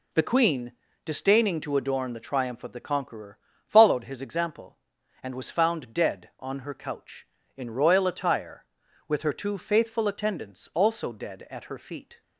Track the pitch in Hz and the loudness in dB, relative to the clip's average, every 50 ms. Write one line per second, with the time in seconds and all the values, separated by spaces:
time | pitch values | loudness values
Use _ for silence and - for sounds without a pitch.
0 | _ _ _ 165 156 - 233 269 262 185 143 123 120 120 _ _ _ _ _ _ | _ _ _ 0 2 4 4 4 4 4 2 0 -6 -8 _ _ _ _ _ _
1 | _ - 147 - - 196 208 226 226 202 175 156 - 147 143 139 123 135 135 135 | _ -2 -2 2 4 6 6 6 4 2 0 -2 -2 0 0 0 0 0 -2 -2
2 | 131 123 120 117 - - 147 135 127 127 120 - - 117 - 120 - - 147 143 | -2 -4 -6 -10 -8 -2 -2 0 0 -2 -4 -8 -10 -10 -10 -12 -4 -2 -2 -2
3 | 131 - 120 107 107 101 98 _ _ _ _ _ _ _ - 214 226 185 139 123 | -2 -4 -12 -12 -12 -14 -16 _ _ _ _ _ _ _ 8 8 8 8 6 0
4 | 113 110 135 117 131 117 - 165 170 165 - - 92 - _ _ _ _ _ _ | -2 -8 -8 -8 -8 -4 -2 -2 -2 -2 -6 -12 -18 -18 _ _ _ _ _ _
5 | _ _ _ _ - 131 127 127 127 - - 175 165 165 170 165 131 113 113 165 | _ _ _ _ -8 -6 -6 -4 -6 -2 2 2 2 2 2 -2 -8 -6 0 2
6 | 170 139 101 92 92 - _ _ - 131 135 139 120 143 139 - - 139 120 - | 2 2 0 -4 -14 -20 _ _ -8 -6 -6 -6 -6 -10 -10 -8 -8 -8 -8 -8
7 | _ - - - - _ _ _ _ _ _ - 127 120 110 123 143 165 180 196 | _ -16 -16 -16 -18 _ _ _ _ _ _ -10 -10 -6 -2 2 4 6 6 4
8 | 190 185 180 - - 180 151 110 87 82 78 - _ _ _ _ _ _ _ _ | 2 0 -4 -2 0 0 0 0 -2 -8 -16 -18 _ _ _ _ _ _ _ _
9 | _ _ 151 143 - 156 135 - - 202 208 185 - - 208 220 226 226 - 233 | _ _ -4 0 0 -2 -2 -2 -4 -4 -4 -4 -2 2 2 2 2 2 -2 -2
10 | 214 208 196 - 208 214 202 143 110 101 101 - - - _ 160 196 220 214 - | -2 -2 -2 -2 -4 -4 -4 -4 -10 -12 -10 -12 -12 -6 _ 2 2 2 2 -2
11 | - 123 113 101 117 104 98 95 - - 131 120 - - 139 120 - - 170 135 | -6 -6 -6 -8 -10 -10 -10 -12 -12 -12 -12 -12 -10 -10 -12 -12 -10 -12 -12 -12
12 | - _ - _ _ _ _ | -12 _ -20 _ _ _ _